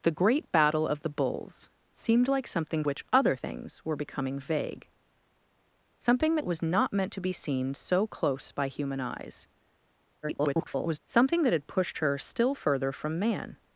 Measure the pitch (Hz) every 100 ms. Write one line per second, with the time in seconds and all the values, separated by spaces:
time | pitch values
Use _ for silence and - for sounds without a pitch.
0 | 170 156 190 277 - 165 151 156 156 151
1 | 160 147 131 - - - - _ _ -
2 | - 233 247 269 254 170 156 156 147 139
3 | - 262 240 131 - 62 - - 160 147
4 | 143 - 135 139 139 156 113 - - _
5 | _ _ _ _ _ _ _ _ _ _
6 | - 247 311 320 - 165 160 185 247 196
7 | 190 - 180 180 - 131 131 139 - 180
8 | 214 - 151 135 - - 139 - 139 135
9 | 123 - - - - _ _ _ _ _
10 | _ _ 151 - 147 151 - 135 165 156
11 | _ 233 269 339 285 165 - - 180 -
12 | 151 143 - - 247 277 - 135 135 -
13 | 156 165 220 165 - - _